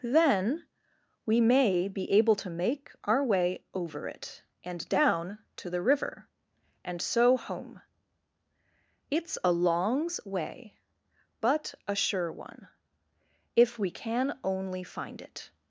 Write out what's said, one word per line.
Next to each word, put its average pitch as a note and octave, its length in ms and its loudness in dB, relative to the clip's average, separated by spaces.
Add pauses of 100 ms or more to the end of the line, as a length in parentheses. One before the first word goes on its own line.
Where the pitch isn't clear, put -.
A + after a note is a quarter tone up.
Then A#3+ 640 2 (600)
we A3+ 140 4
may A3+ 480 4
be G3 240 -4
able G#3+ 240 6
to G#3 140 -8
make F3 420 -2 (120)
our B3 200 2
way F#3 500 0
over E3+ 340 -6
it - 360 -12 (200)
and F3+ 260 -8
down G#3 500 0 (180)
to - 120 -8
the F3 120 -2
river - 460 0 (560)
and F3+ 180 -6
so B3 360 4
home. F3+ 440 -10 (1300)
It's E4 320 -4
a F3 80 2
longs F3+ 760 0
way, F#3+ 520 -6 (640)
but D4 360 0 (120)
a G3+ 80 -2
sure F3+ 360 -2
one, - 360 -14 (880)
if A#3 220 4
we G3 140 -2
can A#3+ 520 -4
only F#3+ 400 -4
find C#3 380 -10
it." - 300 -14 (180)